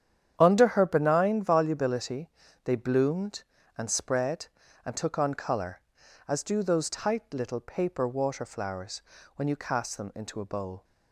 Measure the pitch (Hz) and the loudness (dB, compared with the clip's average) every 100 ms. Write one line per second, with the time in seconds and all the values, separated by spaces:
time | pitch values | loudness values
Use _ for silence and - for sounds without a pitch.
0 | _ _ _ - 170 202 240 - 185 156 | _ _ _ 6 6 8 6 6 4 4
1 | 151 160 196 220 190 160 156 147 131 123 | 4 4 2 0 2 2 2 0 0 -2
2 | - 127 165 _ - _ - 123 123 131 | -4 -8 -10 _ -20 _ -2 -2 2 2
3 | 135 170 202 - _ _ _ - 113 - | 2 0 -6 -10 _ _ _ -10 -4 -4
4 | - 127 127 165 - _ _ _ - - | -2 0 0 -4 -12 _ _ _ -10 -4
5 | 165 - 143 143 - 117 90 92 _ _ | -4 0 -2 -2 -2 -2 -4 -10 _ _
6 | - - - 143 - 208 185 170 151 - | -20 -20 -4 -4 -2 -2 2 0 0 -4
7 | 208 226 _ 139 120 120 - - 180 - | -2 -2 _ -6 -4 -6 -6 -4 -4 0
8 | 123 131 135 135 120 - 98 95 92 - | -2 0 -2 -2 -10 -6 -6 -6 -10 -14
9 | _ - - - 143 143 - 127 - - | _ -20 -20 -6 -4 -4 -2 -2 -2 -10
10 | 101 110 107 110 101 104 95 95 _ _ | -10 -10 -10 -10 -6 -6 -6 -10 _ _
11 | _ | _